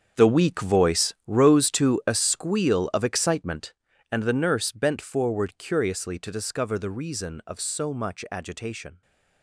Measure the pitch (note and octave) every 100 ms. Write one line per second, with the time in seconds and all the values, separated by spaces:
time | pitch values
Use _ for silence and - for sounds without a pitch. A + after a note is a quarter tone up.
0 | _ - A2+ C#3 F3 - F#2+ G2 F2 E2
1 | - - - A2 C#3+ D3+ C#3 - C#3 A#2+
2 | - A2+ - - E3 G#3+ E3 F#2+ F2+ -
3 | A2+ - - E3 F2 D#2 - _ _ _
4 | _ A2+ A2 B2+ E3+ B2+ - A2 C#3+ D3+
5 | - C#3 B2 G#2+ G2+ _ - E3+ G#2 F#2
6 | - F2 - G#2 - - A#2 G#2+ G2 G2+
7 | E3 A#2+ F2+ D#2+ - F#2 - - D3+ C3
8 | G#2+ - - F#2+ E2+ E2+ A2+ A2+ C#2+ F2
9 | _ _ _ _